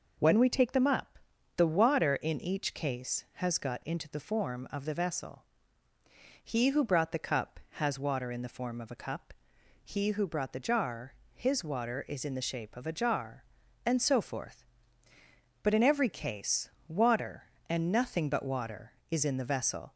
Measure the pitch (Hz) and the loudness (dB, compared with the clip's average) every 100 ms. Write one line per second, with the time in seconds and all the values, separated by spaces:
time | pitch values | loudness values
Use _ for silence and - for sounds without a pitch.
0 | _ _ 151 208 247 - 247 262 269 247 | _ _ 4 6 4 4 4 4 4 2
1 | - - - _ _ - 165 160 240 285 | -2 -20 -20 _ _ 4 4 6 4 6
2 | 151 139 160 151 175 190 - - 151 123 | 2 2 0 -2 -2 -2 -4 -4 -4 -4
3 | 127 - - - 180 160 135 123 - 170 | -6 -6 -8 -4 -2 -2 -4 -4 -4 -6
4 | - 151 - 220 151 123 131 143 143 151 | -4 -10 -4 -2 -2 -4 -6 -6 -4 -2
5 | 175 - - - _ _ _ _ _ _ | -2 -4 -10 -14 _ _ _ _ _ _
6 | _ - - - - 226 254 285 247 175 | _ -20 -20 -20 -2 2 4 2 2 2
7 | 160 160 - 147 - - - - 147 135 | 2 -4 0 0 0 -10 -18 -2 -2 0
8 | 139 131 127 120 123 - 123 117 113 117 | -2 -2 -4 -6 -8 -6 -6 -6 -10 -10
9 | - 147 _ - _ _ _ - - 202 | -6 -8 _ -20 _ _ _ -20 -6 -2
10 | 202 202 190 160 135 139 127 233 139 117 | 0 0 -2 -2 -4 -6 -2 0 0 -6
11 | 131 - - - 254 277 156 131 120 127 | -12 -18 -20 -2 -2 0 -2 -4 -4 -6
12 | - 135 147 131 - 127 110 131 143 156 | -6 -6 -4 -4 -4 -6 -10 -8 -8 -2
13 | 240 175 113 123 _ _ _ _ - 254 | 0 0 -4 -14 _ _ _ _ 0 0
14 | - 262 - 110 - - - _ _ _ | 4 2 2 -8 -8 -16 -20 _ _ _
15 | _ - - _ _ _ 214 214 247 285 | _ -20 -20 _ _ _ 2 4 4 4
16 | 262 - 139 104 - - - _ - 165 | 0 -2 -6 -6 -4 -4 -6 _ -8 2
17 | 233 214 113 80 - _ - 165 170 214 | 4 2 -2 -10 -18 _ -4 -2 2 0
18 | 254 180 151 139 131 131 113 107 110 _ | 0 -2 0 0 -2 -4 -4 -10 -14 _
19 | _ 160 147 131 123 135 - 85 - | _ 0 0 -2 -2 -2 -2 -4 -10